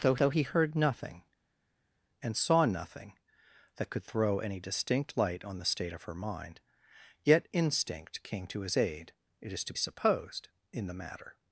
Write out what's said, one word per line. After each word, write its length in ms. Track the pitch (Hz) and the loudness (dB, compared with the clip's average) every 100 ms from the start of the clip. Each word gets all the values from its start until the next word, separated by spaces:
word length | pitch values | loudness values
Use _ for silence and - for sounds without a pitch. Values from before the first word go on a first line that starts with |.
Though 140 | 131 131 | 4 4
though 140 | 143 | 4
he 140 | 156 | 4
heard 320 | 139 170 156 156 | 2 2 2 4
nothing, 480 | 151 - - 87 _ _ _ _ _ _ _ _ _ _ | 2 2 -10 -12 _ _ _ _ _ _ _ _ _ _
and 160 | 117 107 | -6 -4
saw 280 | - 165 147 | 4 4 6
nothing, 520 | 90 85 - 101 _ _ _ _ - _ - | 2 -6 -12 -18 _ _ _ _ -20 _ -6
that 120 | 104 | -4
could 140 | 107 | -4
throw 360 | - 113 107 98 | -4 2 2 2
any 200 | 104 95 | -2 -6
distinct 580 | 90 - - 127 143 - | -6 -6 0 0 0 0
light 260 | 98 90 | 0 0
on 140 | 104 95 | -8 -4
the 80 | 90 | -4
state 280 | - 87 | -2 -4
of 100 | 87 | -6
her 100 | - | -8
mind, 480 | 85 107 85 80 - _ _ _ - - _ | -6 -6 -6 -10 -14 _ _ _ -20 -20 _
yet 240 | - 151 - | 6 6 6
instinct 720 | 175 160 - - 80 82 - | 0 2 0 -4 -6 -10 -16
came 240 | - 101 92 | -8 -8 -6
to 140 | 104 | -6
his 160 | 95 135 | 0 2
aid, 360 | 101 78 80 _ _ _ | 2 -2 -14 _ _ _
it 100 | 104 | -10
is 120 | 95 | -8
to 100 | - - | -8 -6
supposed, 720 | - - 220 143 87 - - _ _ | -6 0 2 2 -4 -14 -16 _ _
in 140 | - 95 | -6 -6
the 80 | |
matter. 420 | 90 85 - - _ _ | -6 -10 -12 -16 _ _